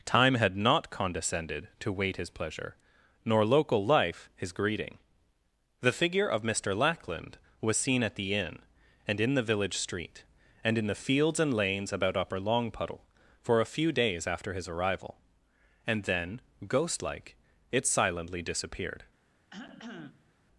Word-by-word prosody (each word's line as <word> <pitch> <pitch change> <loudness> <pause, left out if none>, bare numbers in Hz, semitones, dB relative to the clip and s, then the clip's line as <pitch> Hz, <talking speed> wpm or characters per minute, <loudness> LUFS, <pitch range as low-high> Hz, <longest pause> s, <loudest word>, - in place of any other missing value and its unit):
Time 130 +4 +7
had 95 -5 +3
not 100 - +4
condescended 80 -2 -3
to - - -3
wait 95 -1 -1
his 90 -2 -7
pleasure, - - -8 0.5
nor 110 -1 +5
local 135 -4 +4
life - - +3
his 95 - -7
greeting. 100 +3 -2 0.8
The 125 - +5
figure 185 +8 +2
of 110 - -1
Mister 110 -2 0
Lackland - - -1 0.2
was 110 0 +2
seen 130 -3 +3
at 105 - -1
the 100 -1 -2
inn, 100 -6 -2 0.5
and 105 0 0
in 120 +6 +3
the 130 - +3
village 105 -4 0
street, - - -5 0.4
and 115 0 +2
in 110 -2 0
the 100 - -1
fields 150 +7 +2
and 155 -4 +3
lanes 100 -2 0
about 95 -1 0
Upper 95 - -2
Longpuddle, 115 +3 -2 0.4
for 115 -1 +4
a 110 - +3
few 155 +7 0
days 115 - +1
after 90 +2 -4
his 95 -2 -7
arrival, 90 +2 -3 0.7
and 110 -2 0
then, 95 +4 -2 0.3
ghost 160 +9 +1
like, - - -8 0.4
it - - +1
silently 85 +1 +2
disappeared. - - -5
105 Hz, 150 wpm, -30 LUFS, 95-120 Hz, 0.8 s, Time